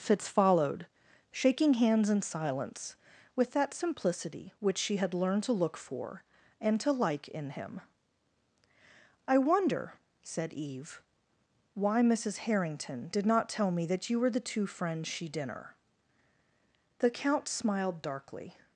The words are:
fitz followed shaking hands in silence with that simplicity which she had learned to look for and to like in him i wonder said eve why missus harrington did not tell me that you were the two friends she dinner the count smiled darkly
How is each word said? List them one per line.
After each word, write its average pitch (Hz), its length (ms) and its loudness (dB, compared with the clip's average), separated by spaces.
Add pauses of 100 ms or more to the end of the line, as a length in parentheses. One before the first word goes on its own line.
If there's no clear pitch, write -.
fitz - 260 2
followed 170 600 4 (420)
shaking 262 460 4
hands 220 340 4
in 208 140 2
silence 139 720 -6 (400)
with 254 180 0
that 285 220 0
simplicity 185 840 -4
which 190 200 0
she - 160 -2
had 180 180 -2
learned 185 300 0
to 262 100 -2
look 175 240 0
for - 460 -10 (360)
and 220 200 0
to 294 120 2
like 190 360 0
in 143 240 -8
him 123 300 -10 (1500)
i 269 100 6
wonder 285 560 4 (300)
said 165 300 -6
eve 139 500 -10 (720)
why 208 260 2
missus 226 480 2
harrington 156 600 -2
did 202 180 0
not - 200 4
tell 202 220 0
me 175 160 0
that 185 240 -2
you 233 100 0
were 247 120 2
the 240 80 0
two - 260 -2
friends 160 420 -6
she - 220 -8
dinner 143 460 -10 (1200)
the 240 140 4
count 277 360 -2
smiled 190 540 -2
darkly - 540 -10 (200)